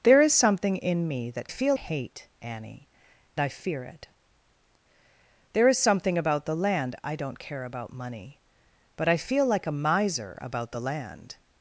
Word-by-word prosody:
There 260 +4 +10
is 305 0 +6
something 200 -5 +5
in 175 -2 -1
me 125 -6 -5
that 120 0 -9
feel 275 +2 +1
hate, 155 - -5
Annie, 115 -2 -12 0.5
I 145 - +2
fear 140 0 -6
it. 125 - -17 1.4
There 235 +4 +6
is 260 -1 +4
something 195 -7 +3
about 150 -3 0
the 155 - -2
land 170 -9 -1
I 150 +2 -4
don't 140 -4 -8
care 140 -3 -9
about 125 -2 -9
money, 125 0 -12 0.6
but 160 - -3
I 170 0 +5
feel 265 - +1
like 210 -7 +1
a 160 - -3
miser 155 - 0
about 120 -2 -6
the 120 - -7
land! 135 +2 -8
155 Hz, 165 wpm, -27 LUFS, 125-200 Hz, 1.4 s, There